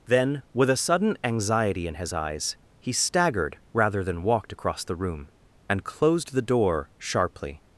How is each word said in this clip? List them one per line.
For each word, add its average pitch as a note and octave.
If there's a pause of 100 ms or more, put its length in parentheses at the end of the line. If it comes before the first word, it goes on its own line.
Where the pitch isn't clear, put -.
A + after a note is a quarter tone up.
Then, C3 (100)
with B2+
a C3
sudden F3+
anxiety G#2+
in D#2+
his F2
eyes, D2+ (220)
he -
staggered A#2+ (140)
rather G#2
than F2
walked G#2+
across -
the F#2
room, E2 (380)
and G2
closed D#3+
the C3
door G2+
sharply. E2 (160)